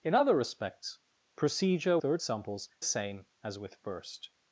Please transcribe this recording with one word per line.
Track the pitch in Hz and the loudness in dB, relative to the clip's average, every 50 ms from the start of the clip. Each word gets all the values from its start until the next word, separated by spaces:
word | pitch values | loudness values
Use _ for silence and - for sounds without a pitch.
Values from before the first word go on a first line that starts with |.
| _ | _
In | 160 175 | 4 4
other | 247 285 277 202 | 4 6 6 4
respects | 143 117 - - _ 107 95 - _ - - - _ _ _ _ _ _ _ _ | 4 2 0 -4 _ -6 -6 -6 _ -14 -14 -14 _ _ _ _ _ _ _ _
procedure | - 156 143 - - 196 190 185 165 - 190 175 165 | 0 0 0 2 2 2 2 2 2 2 2 2 4
third | 151 135 156 175 | 4 2 0 0
samples | - - 113 107 98 107 101 101 - - _ _ | 0 -2 -4 -4 -4 -6 -8 -8 -10 -14 _ _
same | - - - 113 104 101 101 98 95 _ _ _ - | -6 -2 -2 -2 -2 -4 -6 -10 -12 _ _ _ -10
as | 110 98 101 | -8 -8 -8
with | 104 95 - _ _ | -10 -12 -14 _ _
first. | 104 95 85 80 - - - - - _ _ _ _ | -8 -8 -8 -10 -12 -14 -16 -16 -18 _ _ _ _